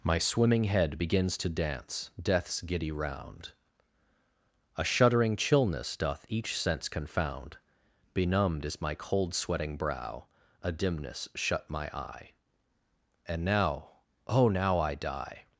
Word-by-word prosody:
My 80 0 +3
swimming 115 +5 +4
head 90 -8 +2
begins 95 +1 +1
to 90 - -2
dance 80 -5 -4
death's - - +1
giddy 85 -2 -3
round; 75 -2 -7 1.2
A - - -1
shuddering 120 -3 +5
chillness 125 - +2
doth 70 - -3
each 110 0 -2
sense - - -1
confound; 75 -3 -4 0.6
Benumbed 90 -4 +1
is 75 - -6
my - - -2
cold 95 -3 -1
sweating 75 -1 -2
brow 70 -5 -5 0.4
A 90 - -2
dimness 85 -3 -4
shut - - -1
my 75 -1 -5
eye. - - -10 0.9
And 85 -1 -4
now, 100 +1 +1 0.4
oh! 125 0 +6
now, 95 -2 +2
I 75 -4 0
die! - - -7
85 Hz, 125 wpm, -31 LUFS, 75-100 Hz, 1.2 s, oh